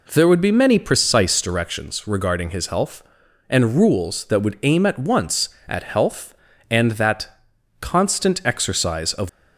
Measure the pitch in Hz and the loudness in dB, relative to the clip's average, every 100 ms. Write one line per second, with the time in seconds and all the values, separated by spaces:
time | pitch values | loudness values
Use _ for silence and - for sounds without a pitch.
0 | - 147 170 175 202 220 269 220 - 135 | 0 2 4 4 4 4 4 4 2 0
1 | - 117 92 - - 87 85 - - - | 2 2 2 0 -2 -6 -6 -10 -10 -12
2 | - 101 95 87 85 92 - 87 147 - | -6 -4 -2 -2 -4 -6 -4 -4 -4 -6
3 | _ _ _ _ _ 127 117 135 214 104 | _ _ _ _ _ 2 2 4 4 2
4 | 85 - - 104 104 - 139 165 202 - | -2 -8 -2 0 0 0 0 2 2 0
5 | 147 247 80 - - _ - 104 - 107 | -2 -2 -2 -4 -6 _ -10 -10 -4 -2
6 | 170 - - _ _ _ _ 117 117 110 | -2 -4 -18 _ _ _ _ 0 2 2
7 | 107 107 - _ _ _ _ _ - 175 | 0 0 -8 _ _ _ _ _ -2 0
8 | 196 - 190 180 123 - - 92 87 80 | 0 0 -2 0 -4 -4 -4 -2 -4 -4
9 | 82 - 95 _ _ | -6 -6 -8 _ _